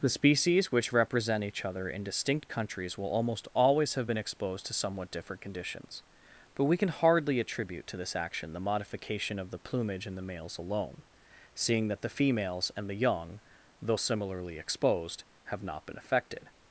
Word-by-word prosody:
The 135 - +4
species 150 +9 +6
which 120 -2 +3
represent 115 -2 +3
each 100 0 -4
other 95 -1 -4
in 100 +2 -5
distinct 140 +9 0
countries 95 -5 -4
will 100 0 -4
almost 115 0 0
always 140 +4 +6
have 130 -4 -2
been 115 -1 0
exposed 95 -2 -4
to - - -7
somewhat 95 -2 -2
different 90 +2 -8
conditions, 90 -3 -8 0.5
but 140 - +2
we 165 +5 +5
can 205 - +3
hardly 165 -5 +5
attribute 100 -6 -5
to - - -8
this 90 0 -4
action 85 -2 -4
the 90 - -7
modification 105 +1 -3
of 95 -1 -8
the - - -7
plumage 110 -5 -3
in 95 - -7
the 95 - -8
males 90 -3 -8
alone, 105 +5 -4 0.5
seeing 110 -2 +2
that 105 - -3
the - - -5
females 105 -10 +2
and 100 -1 -5
the 100 - -4
young, 105 -4 0 0.4
though 110 0 +1
similarly 95 -8 -2
exposed, 85 +1 0 0.2
have - - -6
not - - -8
been - - -11
affected. - - -1
105 Hz, 180 wpm, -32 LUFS, 95-120 Hz, 0.5 s, species